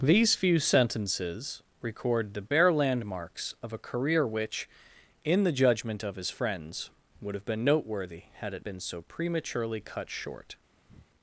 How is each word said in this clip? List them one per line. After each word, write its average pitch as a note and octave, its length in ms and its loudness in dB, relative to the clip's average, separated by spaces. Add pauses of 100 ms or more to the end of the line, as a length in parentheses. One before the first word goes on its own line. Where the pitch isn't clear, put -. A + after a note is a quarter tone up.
These G#3+ 300 6
few F3 240 4
sentences A2 1040 0 (220)
record A2+ 500 -2
the G2+ 80 -4
bare D#3+ 300 4
landmarks A#2 880 -2
of A2+ 100 -8
a A2 60 -6
career D3 480 0
which, A2 420 -4 (560)
in F#3 200 4
the F#3 80 4
judgment A#2+ 500 2
of G2+ 140 -6
his F#2 160 -6
friends, F2 580 -6 (320)
would G2+ 140 -6
have G2 100 -8
been A2+ 180 -2
noteworthy G#2+ 600 0 (160)
had G2+ 160 -6
it F2+ 100 -12
been F#2+ 180 -8
so - 260 -8
prematurely B2+ 760 -4
cut - 280 -8
short. - 480 -10 (680)